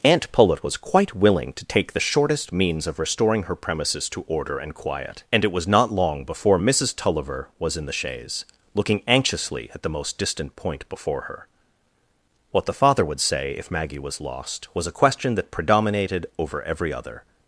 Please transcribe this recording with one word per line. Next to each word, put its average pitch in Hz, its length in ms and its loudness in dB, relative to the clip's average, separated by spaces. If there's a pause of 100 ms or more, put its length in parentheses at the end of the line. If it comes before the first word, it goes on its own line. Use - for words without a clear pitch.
Aunt 160 280 4
Pullet 92 320 6
was 71 140 -4
quite - 380 2
willing 92 380 4
to - 120 -12
take - 280 0
the - 60 -2
shortest 147 520 0
means 85 360 0
of 78 100 -6
restoring 110 460 0
her 87 120 -4
premises 76 540 -4
to - 180 -8
order 73 300 -4
and 76 160 -8
quiet, - 580 -8
and 107 140 2
it 104 60 0
was 87 160 -2
not 104 240 6
long 80 320 0
before - 340 2
Missus 117 380 2
Tulliver 67 560 -4 (100)
was 80 160 -2
in 78 100 -6
the 67 80 -8
chaise, 62 520 -8 (300)
looking 104 340 2
anxiously 90 680 0
at - 80 -12
the 80 60 -2
most 76 280 -6
distant - 380 -4
point - 320 -6
before - 360 -6
her. - 240 -14 (1040)
What - 140 2
the - 80 -2
father 139 300 4
would 76 160 -2
say 69 400 -2
if - 120 -12
Maggie 78 280 -4
was 69 220 -10
lost, 65 520 -10
was 90 140 -2
a 85 60 -6
question 131 420 2
that - 160 -2
predominated 101 760 0 (120)
over 76 240 -4
every 80 300 -4
other. 60 320 -12 (240)